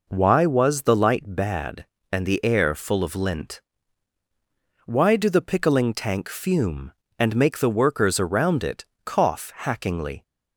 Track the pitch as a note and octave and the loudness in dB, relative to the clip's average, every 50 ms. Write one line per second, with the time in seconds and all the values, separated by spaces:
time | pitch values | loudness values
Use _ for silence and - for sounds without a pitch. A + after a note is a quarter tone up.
0 | _ _ G2+ F#2 F#2+ F#2+ A2+ D3 F3 E3+ C3 B2 B2+ C#3+ D3 C#3 - - A#2 G#2 | _ _ -2 2 4 4 4 4 4 2 2 2 2 2 0 0 2 2 2 4
1 | G#2 A2 B2 - - G#2 F2+ F2 G2 G#2 G2 D#2+ D2 C2 - - - _ _ _ | 4 2 2 0 -4 -8 -6 -4 -4 -2 -4 -4 -6 -8 -10 -14 -20 _ _ _
2 | _ _ - F#2+ F#2 F#2 G2 - - A#2 A#2 G#2+ F2 D2+ D#2 - - - G#2 G2 | _ _ -4 -4 0 0 0 0 0 0 2 2 2 0 0 -4 -4 -2 -2 -2
3 | F2+ D#2+ - G2 F#2+ F#2+ F2 D#2 C#2 _ - - _ _ _ _ _ _ _ _ | -2 -4 -4 -4 -2 -2 -4 -4 -8 _ -14 -18 _ _ _ _ _ _ _ _
4 | _ _ _ _ _ _ _ _ _ _ _ _ _ _ _ _ _ - A#2 B2+ | _ _ _ _ _ _ _ _ _ _ _ _ _ _ _ _ _ -4 0 2
5 | E3 G3+ A3+ G#3+ G#3+ G#3 F3 F3+ - - - F3+ - D#3+ C#3+ C3 B2 A#2+ A2 - | 4 4 4 2 2 2 2 2 0 0 -4 0 2 2 2 4 2 0 -2 -4
6 | - A2+ F#2+ G2 F#2 - - - - F#3 F#3 E3+ A#2 F2+ D2+ C2+ C#2 C#2 _ _ | -4 -4 -4 -4 -4 -8 -12 -8 -4 -2 0 0 0 0 -2 -6 -10 -14 _ _
7 | _ _ _ _ A#2 A2+ A2 A#2+ C3+ D#3+ - - C#3 B2 G#2+ G#2+ B2+ D3 - - | _ _ _ _ -2 0 2 2 2 2 2 0 -2 0 2 2 0 0 2 2
8 | G#2+ F#2+ F2 - F#2+ E2 F#2 A2 D3 F3+ F3 B2+ E2+ C#2+ - - - _ _ _ | 2 2 2 0 -2 0 0 0 2 2 0 0 -2 -4 -8 -8 -16 _ _ _
9 | _ - - - F3 G#2 D2+ - - - - - - C#3+ A#2 - - G2+ F2 E2+ | _ -4 0 2 2 2 0 -4 -12 -18 -16 -10 -6 -6 -6 -4 -4 -4 -4 -4
10 | D#2 C#2+ C#2 - _ _ _ _ _ _ _ | -6 -6 -8 -10 _ _ _ _ _ _ _